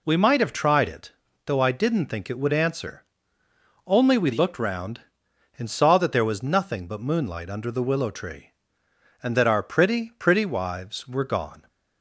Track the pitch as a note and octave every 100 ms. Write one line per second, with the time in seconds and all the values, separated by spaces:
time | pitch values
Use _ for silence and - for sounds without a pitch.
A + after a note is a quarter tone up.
0 | - E3 G#3+ C#4 - - D3 D3 G2+ D2+
1 | - _ _ _ - C#3 C3 B2+ A3+ A3+
2 | C3+ A2 F#2 A#2+ C#3+ D3 E3 E3 - -
3 | _ _ _ _ _ _ _ _ - G3+
4 | C4 B3 D#3+ A#2 F#3 - A2 F2+ F#2 A#2
5 | _ _ _ _ _ - A2+ - D3+ F3+
6 | E3+ B2+ A2 G2+ B2+ F#3+ F#3 G#2 F2+ G#2
7 | B2 E3 A#2 E2+ F2 G#2 A#2 A#2+ B2 C#3
8 | A#2+ - F2 D2+ - _ _ _ _ _
9 | _ _ B2 A#2 A#2 G#2+ - - F#3+ A#3
10 | A3+ _ - F#3 G#3 G#2 F2+ F2+ F#2+ -
11 | B2+ C3 C3+ G2+ D2+ - _ _ _ _